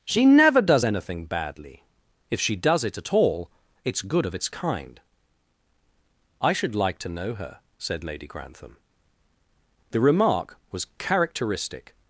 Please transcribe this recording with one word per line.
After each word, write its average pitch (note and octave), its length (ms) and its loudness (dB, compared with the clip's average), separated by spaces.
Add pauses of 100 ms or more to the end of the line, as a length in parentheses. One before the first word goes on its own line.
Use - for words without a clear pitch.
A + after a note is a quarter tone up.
"She - 220 2
never C#4 360 8
does D3 240 4
anything F#2 420 -2
badly. D2+ 580 -8 (480)
If A2 100 -4
she A2 140 -2
does D3 280 0
it G#2 140 -6
at - 160 -8
all, F#2 380 0 (320)
it's - 180 -4
good C3+ 240 -2
of F2 100 -6
its - 140 -6
kind." D2 520 -8 (1400)
"I E3 120 2
should B2 220 -4
like F#2+ 240 -2
to F2+ 100 -8
know F2+ 260 -6
her," F#2 240 -12 (180)
said - 260 -8
Lady D#2 240 -10
Grantham. - 500 -16 (1120)
The A#2 80 0
remark C#3+ 580 2 (140)
was F#2 140 -8 (120)
characteristic. - 1000 -4 (140)